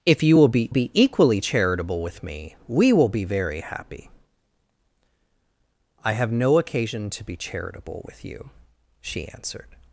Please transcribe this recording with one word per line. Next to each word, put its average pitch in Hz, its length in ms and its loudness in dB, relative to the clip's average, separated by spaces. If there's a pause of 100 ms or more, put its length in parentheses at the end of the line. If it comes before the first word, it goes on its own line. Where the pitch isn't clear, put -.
If 160 180 4
you 156 120 6
will 156 140 8
be 117 240 0
be 123 240 -2
equally 170 480 4
charitable 90 640 -2
with 85 200 -10
me, 76 340 -14 (100)
we 202 260 4
will 147 160 6
be 104 160 -2
very 90 360 -4
happy." - 500 -14 (1900)
"I 110 100 -2
have 113 200 -2
no 127 260 2
occasion 113 520 -4
to - 140 -12
be 85 120 -10
charitable 87 680 -10
with - 200 -18
you," - 260 -14 (500)
she - 280 -10
answered. - 480 -16 (160)